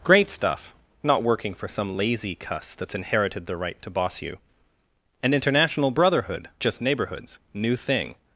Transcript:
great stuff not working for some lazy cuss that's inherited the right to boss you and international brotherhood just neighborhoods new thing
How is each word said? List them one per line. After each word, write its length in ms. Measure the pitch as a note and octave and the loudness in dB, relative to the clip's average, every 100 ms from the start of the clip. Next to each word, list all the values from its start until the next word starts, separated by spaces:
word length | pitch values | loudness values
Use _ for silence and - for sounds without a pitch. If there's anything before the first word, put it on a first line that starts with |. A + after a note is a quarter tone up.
great 260 | - G3 G3 | 8 6 6
stuff 460 | - F#2+ C#2+ - - _ _ | 0 -2 -2 -10 -20 _ _
not 220 | D3+ C3 | 0 2
working 300 | A#2 A2+ G#2 | 2 0 -2
for 140 | F#2 G2+ | -8 -8
some 300 | - G2+ F#2+ | -4 -2 0
lazy 380 | G#2+ A#2 G#2 | 0 0 -4
cuss 400 | E2+ - D#2+ - | -8 -6 -8 -8
that's 200 | - F2+ | -10 -8
inherited 520 | G2 F2+ A2 G2 G2 F2 | -8 -2 0 0 -2 -8
the 100 | F2 | -4
right 240 | F2 - | -6 -6
to 80 | - | -6
boss 300 | F#2 F2+ - | -2 -2 -4
you 180 | D2+ - _ _ _ _ _ _ _ _ | -8 -10 _ _ _ _ _ _ _ _
and 120 | B2+ | 2
international 580 | C#3 C#3+ C#3+ D#3+ - C#3 | 2 4 2 2 2 0
brotherhood 580 | B2+ F#3 D#3+ G2+ E2+ E2+ _ | 4 4 4 -2 -8 -10 _
just 200 | A#2+ - | -2 0
neighborhoods 580 | B2 C#3 F#2+ D#2 - - _ | -2 0 -2 -6 -12 -20 _
new 240 | G2+ A2+ B2 | -4 -2 -2
thing 400 | - B2+ B1 B1 _ | 0 -2 -2 -12 _